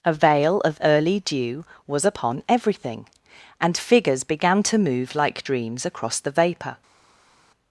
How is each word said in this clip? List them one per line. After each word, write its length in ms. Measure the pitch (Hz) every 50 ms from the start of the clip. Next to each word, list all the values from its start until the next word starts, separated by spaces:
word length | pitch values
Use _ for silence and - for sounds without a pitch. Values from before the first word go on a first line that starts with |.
| -
A 100 | 175 156
veil 480 | 156 - 156 151 147 143 160 190 208
of 180 | - 160 151 - -
early 360 | 156 151 151 151 175 196 208
dew 440 | - - 151 131 123 117 123 151 165 - - - _
was 200 | - 143 143 -
upon 380 | 208 - - - 117 120 147 - -
everything, 580 | 233 247 - 214 190 - - 127 113 110 110 _ _ _ _ _ - - - - - _
and 180 | - 170 170
figures 460 | - - - 240 240 196 - 135 131 -
began 400 | - 156 - - 175 185 208 202
to 140 | - -
move 360 | 220 202 151 123 123 127 127 -
like 320 | 151 147 135 - -
dreams 420 | - - 135 123 117 113 117 127 -
across 360 | 135 - - - 117 - -
the 100 | - 147
vapour. 460 | 139 165 170 175 170 _ - 135 120 _ _ _ _ _ _ _ _ _ _ _ _ _ _ _ _ _ _ _